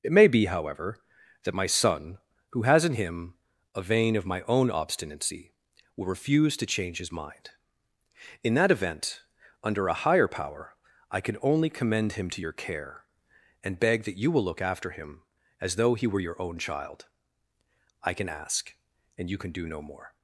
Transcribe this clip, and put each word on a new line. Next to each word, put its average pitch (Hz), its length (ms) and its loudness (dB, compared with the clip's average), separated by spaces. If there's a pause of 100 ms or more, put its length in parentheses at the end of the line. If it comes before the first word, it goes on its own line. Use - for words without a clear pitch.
It - 80 -2
may 202 160 10
be, 117 180 6
however, 85 540 -4 (440)
that - 100 -2
my 95 140 0
son, 87 500 0 (340)
who 120 120 -2
has 151 220 6
in 160 80 0
him 87 420 -6 (400)
a 98 60 -4
vein 113 340 2
of 98 100 -2
my 92 220 -2
own 123 240 4
obstinacy, 78 840 -6 (420)
will 92 120 -6
refuse 143 500 2
to - 80 -4
change 90 320 -4
his 87 140 -8
mind. 76 400 -12 (920)
In 113 120 4
that 185 160 6
event, 90 500 0 (420)
under 101 240 0
a 85 60 2
Higher 156 340 4
Power 73 460 -8 (400)
I 95 80 0
can 104 200 -2
only 156 280 4
commend 110 440 0
him 92 180 -4
to - 100 -8
your 82 120 -6
care 73 520 -10 (600)
and 92 160 -6
beg 113 240 2
that 95 120 -6
you 117 140 0
will 143 140 2
look 90 180 -4
after 92 300 -4
him 76 300 -14 (380)
as 92 140 -4
though 117 220 4
he 113 100 -2
were 101 140 2
your 85 200 -6
own 85 200 -6
child. - 480 -8 (960)
I 90 100 -2
can 92 160 -6
ask - 460 -8 (420)
and 90 100 -6
you 95 80 -4
can 92 160 -8
do 87 140 -6
no 78 160 -10
more. 73 320 -18 (100)